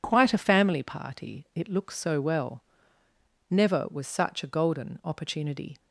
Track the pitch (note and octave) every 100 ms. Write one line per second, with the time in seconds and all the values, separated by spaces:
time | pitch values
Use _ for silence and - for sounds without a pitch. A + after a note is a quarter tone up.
0 | - A#3+ C4 G#3 - G3 G3+ D#3 - -
1 | - - A2+ B2 - E3 E3+ F#3+ - -
2 | E3+ D3+ C#3+ D#3+ B2 A#2+ _ _ _ _
3 | _ _ _ _ _ F#3 G#3 E3 - D3
4 | C3+ - - - C#3 D#3 E3 C#3+ - -
5 | - D3+ D3+ D#3 D3 C#3+ - C#3 _